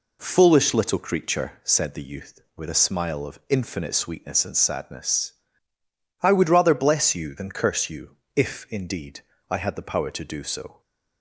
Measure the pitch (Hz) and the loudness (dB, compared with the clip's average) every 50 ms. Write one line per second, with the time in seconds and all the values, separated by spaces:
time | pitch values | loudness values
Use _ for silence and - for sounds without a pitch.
0 | _ _ _ _ - - - - 185 175 160 139 139 - - 113 101 - - 87 | _ _ _ _ -12 0 4 6 8 8 8 8 6 4 2 2 2 2 -2 -2
1 | - - 87 78 - - - 78 67 64 - _ _ - - - 85 73 - 78 | -2 -4 -6 -4 -4 -4 -4 -4 -4 -6 -8 _ _ 0 0 0 0 -2 -4 -8
2 | 71 65 71 71 - - _ - _ _ _ - 80 78 80 - - - 95 90 | -10 -8 -10 -12 -12 -14 _ -20 _ _ _ -10 -8 -4 0 0 0 0 0 -2
3 | 87 85 78 73 73 71 - - _ _ 139 135 117 - - 101 82 73 - - | -2 -2 -4 -4 -6 -8 -10 -14 _ _ 0 0 0 -4 -4 -4 -4 -2 -2 -4
4 | - - 85 76 _ - 76 - - 90 80 - - - 78 67 - _ - 65 | -4 -4 -8 -10 _ -4 -2 -2 -2 0 0 0 0 0 -2 -6 -8 _ -16 -10
5 | - - - - - - _ _ _ _ _ _ _ _ _ _ _ _ _ _ | -6 -4 -2 -2 -4 -6 _ _ _ _ _ _ _ _ _ _ _ _ _ _
6 | _ _ _ _ - 185 196 185 185 156 175 175 170 170 151 135 135 143 156 147 | _ _ _ _ 2 4 4 4 6 6 6 6 6 6 4 4 4 2 2 2
7 | - - - 87 80 73 69 - 98 98 - - - 107 - - - - 80 71 | 2 0 0 -2 -6 -6 -8 -8 -10 -8 -4 0 0 0 0 -2 -4 -4 -8 -12
8 | 69 - _ _ _ _ _ 139 127 - - - - _ 113 101 92 85 95 85 | -12 -16 _ _ _ _ _ 0 0 0 -4 -14 -12 _ -8 -8 -6 -6 -6 -6
9 | 71 71 73 - _ _ _ _ _ _ - 92 98 104 85 - - - - 90 | -6 -10 -14 -18 _ _ _ _ _ _ -6 -4 -4 -4 -6 -6 -10 -4 -4 -2
10 | 76 69 - - 80 71 80 73 69 - - 69 65 - - _ _ _ _ _ | -2 -2 -6 -8 -8 -8 -8 -8 -8 -8 -10 -10 -10 -14 -18 _ _ _ _ _
11 | _ _ _ _ | _ _ _ _